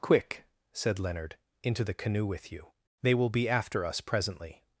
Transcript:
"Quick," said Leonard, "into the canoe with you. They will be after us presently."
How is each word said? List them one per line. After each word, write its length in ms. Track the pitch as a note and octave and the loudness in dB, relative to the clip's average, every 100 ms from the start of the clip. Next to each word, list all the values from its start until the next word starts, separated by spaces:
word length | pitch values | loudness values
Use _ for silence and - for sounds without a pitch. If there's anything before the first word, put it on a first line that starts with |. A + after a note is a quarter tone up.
"Quick," 420 | - D3+ - - - _ _ | 6 4 4 -14 -14 _ _
said 260 | - A#2 G2 | -2 -2 0
Leonard, 380 | F#2 E2+ D#2+ - _ _ | -2 -4 -8 -12 _ _
"into 200 | B2 A#2 | -4 -2
the 100 | G#2+ | -2
canoe 320 | F#2+ A2+ G#2 | -2 -2 0
with 260 | G#2 F2+ - | 0 -4 -8
you. 200 | D#2+ - _ _ _ | -14 -16 _ _ _
They 100 | B2+ | 2
will 160 | B2 A#2+ | 4 4
be 180 | A#2 A#2 | 2 2
after 380 | A#2+ - G#2 | 0 0 -2
us 160 | F2 - | -2 -4
presently." 640 | - G#2+ G2+ F#2 E2 - _ _ | -2 0 0 -6 -12 -14 _ _